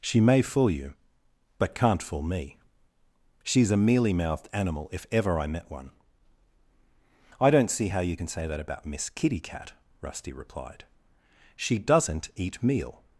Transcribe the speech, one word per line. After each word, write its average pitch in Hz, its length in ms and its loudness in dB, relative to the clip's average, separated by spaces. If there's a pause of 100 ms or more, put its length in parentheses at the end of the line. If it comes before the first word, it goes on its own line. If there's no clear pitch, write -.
"She - 180 2
may 123 220 6
fool 127 280 2
you; 71 260 -4 (640)
but - 160 0
can't 117 260 2
fool 76 220 -8
me. 80 340 -6 (880)
She's 120 280 2
a 104 60 4
mealy 113 360 4
mouthed 82 380 -2
animal, 82 400 -4
if - 200 -10
ever 101 280 2
I 76 80 -2
met 80 220 -6
one." 67 220 -14 (1500)
"I 135 120 6
don't 135 200 6
see 104 180 -2
how 92 120 -2
you 90 160 -2
can 82 140 -6
say 82 200 -6
that 76 120 -6
about - 260 -10
Miss 73 240 -8
Kitty 143 300 -2
Cat," - 340 -14 (280)
Rusty 69 320 -12
replied. 64 500 -14 (720)
"She - 220 -4
doesn't 104 580 0
eat 92 260 -6
meal." 113 440 -2 (140)